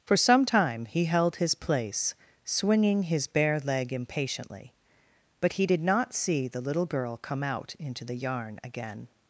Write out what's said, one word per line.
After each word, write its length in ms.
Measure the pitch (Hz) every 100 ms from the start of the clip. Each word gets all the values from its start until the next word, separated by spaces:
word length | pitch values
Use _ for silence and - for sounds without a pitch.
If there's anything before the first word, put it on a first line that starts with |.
For 120 | - -
some 280 | - 254
time 420 | 262 208 156 117 117
he 180 | 165
held 320 | 165 170 170
his 200 | - 170
place, 600 | - - 143 110 - - - _ _
swinging 600 | - - 196 220 208 202
his 220 | 175 160 -
bare 340 | 156 151 151
leg 320 | 139 135 127
impatiently, 800 | 127 123 - 135 - - 98 - _ _ _ _ _ _ _
but 140 | 180
he 120 | - 190
did 160 | 180
not 320 | 170 208 262
see 340 | - - 151 127
the 140 | 127
little 240 | 127 156 180
girl 320 | 139 123 117
come 260 | - 139
out 300 | 139 123 - -
into 240 | 147 123
the 120 | 120 123
yarn 440 | 131 127 110 107
again. 440 | 123 120 113 107 120 _